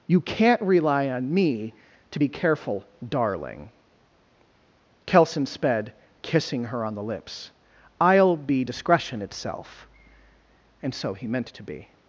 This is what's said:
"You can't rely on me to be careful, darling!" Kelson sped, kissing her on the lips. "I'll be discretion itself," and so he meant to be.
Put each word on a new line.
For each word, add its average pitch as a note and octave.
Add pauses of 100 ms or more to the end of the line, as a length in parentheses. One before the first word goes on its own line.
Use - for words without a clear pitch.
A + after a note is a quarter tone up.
"You F3
can't A#3
rely D#3
on B2+
me B2+ (380)
to -
be C#3+
careful, C#3 (220)
darling!" E2+ (1300)
Kelson D#3+
sped, A#2 (280)
kissing C#3+
her A#2
on G#2+
the G#2
lips. - (480)
"I'll F#3
be C#3
discretion B2+
itself," - (960)
and C3
so A2
he G2
meant A#2
to -
be. E2 (180)